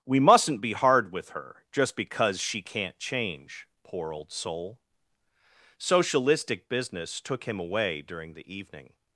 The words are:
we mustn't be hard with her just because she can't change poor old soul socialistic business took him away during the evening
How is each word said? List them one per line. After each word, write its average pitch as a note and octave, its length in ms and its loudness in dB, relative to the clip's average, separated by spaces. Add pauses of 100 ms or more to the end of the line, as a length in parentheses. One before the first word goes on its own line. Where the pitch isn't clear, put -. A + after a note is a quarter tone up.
we C3+ 140 2
mustn't D3+ 420 6
be A2+ 120 -4
hard B2+ 380 4
with F2 180 -8
her - 420 -12
just C3+ 240 0
because G#2 440 0
she - 220 -6
can't F#2+ 360 -6
change F#2 680 -8 (160)
poor D#2+ 300 -6
old D2+ 180 -12
soul F2 480 -8 (960)
socialistic D3+ 920 2
business G#2+ 520 -4
took - 240 -6
him G#2+ 140 -4
away F2 420 -2
during E2 320 -12
the D#2+ 200 -16
evening D#2 400 -16 (220)